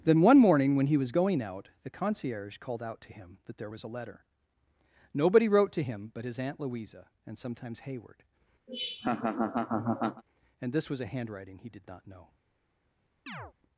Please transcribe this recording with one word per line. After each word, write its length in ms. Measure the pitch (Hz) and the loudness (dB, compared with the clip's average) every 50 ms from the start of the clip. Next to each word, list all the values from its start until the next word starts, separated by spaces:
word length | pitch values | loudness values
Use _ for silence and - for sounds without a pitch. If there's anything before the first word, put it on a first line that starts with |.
| - | 4
Then 180 | 165 160 160 | 6 6 8
one 180 | 165 220 277 277 | 8 10 10 10
morning 360 | 240 196 160 143 135 139 143 | 10 10 8 6 6 4 4
when 120 | 139 147 | 2 2
he 100 | 143 156 | 4 2
was 140 | 143 135 123 | 2 2 2
going 320 | 117 170 180 202 190 143 | 0 2 2 2 0 0
out, 280 | 113 98 92 98 - - _ _ _ | -2 -4 -8 -10 -14 -16 _ _ _
the 60 | 127 | -16
concierge 680 | - - 180 208 214 - - 139 113 104 101 101 - | -8 -4 -4 -4 -4 -4 -6 -6 -6 -6 -10 -12 -14
called 240 | - - - 120 113 | -12 -10 -8 -8 -8
out 200 | 117 113 110 - | -8 -10 -10 -12
to 120 | - - - | -16 -20 -18
him 260 | 107 95 87 92 95 _ | -18 -18 -20 -20 _ _
that 120 | - - | -18 -14
there 120 | - 117 | -12 -12
was 140 | 104 110 107 | -12 -12 -12
a 60 | - | -14
letter. 380 | 110 113 123 117 110 - - _ _ _ _ _ _ _ _ _ _ _ _ _ _ _ _ _ _ | -12 -12 -10 -12 -12 -16 -20 _ _ _ _ _ _ _ _ _ _ _ _ _ _ _ _ _ _
Nobody 360 | - 139 147 180 190 226 233 | -2 2 2 6 6 6 6
wrote 240 | 214 202 202 202 190 | 6 4 4 4 2
to 100 | - 175 | 0 -4
him 320 | 147 135 113 101 101 113 _ | -4 -4 -6 -8 -12 -12 _
but 120 | 117 113 | -10 -10
his 120 | 123 117 | -8 -8
Aunt 220 | 127 127 135 156 160 | -6 -6 -6 -6 -6
Louisa 480 | 151 127 123 117 107 - - 92 90 _ _ _ _ | -8 -6 -6 -8 -10 -12 -14 -20 -20 _ _ _ _
and 120 | 117 107 | -18 -16
sometimes 420 | - - 123 117 - - 120 113 - | -12 -10 -10 -10 -10 -10 -14 -14 -12
Hayward, 440 | - 139 135 123 98 95 - _ _ _ _ _ _ _ _ _ _ - - - - - - - - 127 120 - - 113 104 - 113 104 - 120 113 - 117 104 113 117 113 - 113 107 - - - _ _ _ _ _ _ _ | -12 -12 -12 -12 -14 -16 -20 _ _ _ _ _ _ _ _ _ _ -16 -12 -10 -10 -10 -12 -8 -4 -4 -4 -2 -4 -4 -2 -2 -4 -2 -2 -4 -4 -2 -4 -4 -2 -2 -4 -2 -4 -6 -6 -10 -20 _ _ _ _ _ _ _
and 120 | 127 123 | -10 -4
this 180 | 123 160 151 - | -4 -4 -4 -4
was 100 | 147 127 | -8 -8
a 60 | 127 | -8
handwriting 520 | 101 135 131 117 110 107 95 98 95 95 95 | -8 -6 -8 -8 -8 -10 -14 -14 -16 -18 -16
he 120 | 110 120 | -16 -16
did 160 | 98 101 87 - | -16 -16 _ -18
not 180 | 92 90 _ | -20 -18 _
know. 220 | 104 92 90 82 _ _ _ _ _ _ _ _ _ _ _ _ _ _ _ _ _ _ _ _ - 202 143 104 - _ _ _ _ _ | -20 -20 -20 -20 _ _ _ _ _ _ _ _ _ _ _ _ _ _ _ _ _ _ _ _ -16 -14 -14 -16 -16 _ _ _ _ _